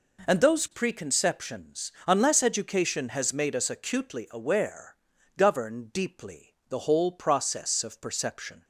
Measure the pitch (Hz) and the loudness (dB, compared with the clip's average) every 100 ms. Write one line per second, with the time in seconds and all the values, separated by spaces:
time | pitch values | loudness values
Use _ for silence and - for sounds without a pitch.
0 | _ _ - 185 277 320 - - 240 226 | _ _ 0 6 6 4 -2 -2 -2 -2
1 | 151 - 180 - - 107 78 71 - - | -2 0 0 -2 -10 -12 -14 -12 -14 -6
2 | - 196 262 302 240 202 - 196 170 165 | 2 4 6 4 2 0 -2 0 0 -2
3 | 127 135 117 135 147 131 - 123 - 247 | -6 -2 -2 -2 -2 -2 -4 -6 -4 -4
4 | 262 127 104 117 117 208 135 82 - _ | -4 -10 -10 -8 0 0 0 -6 -20 _
5 | _ _ _ - 196 196 110 117 113 190 | _ _ _ 2 4 4 -6 -8 -6 -4
6 | 190 - 104 76 - _ _ 127 151 156 | -4 -8 -16 -16 -20 _ _ -6 2 2
7 | 180 180 170 135 - 101 - - 113 - | 2 -2 0 2 0 -6 -4 -4 -4 -10
8 | 117 - 120 - - - | -8 -6 -6 -8 -16 -16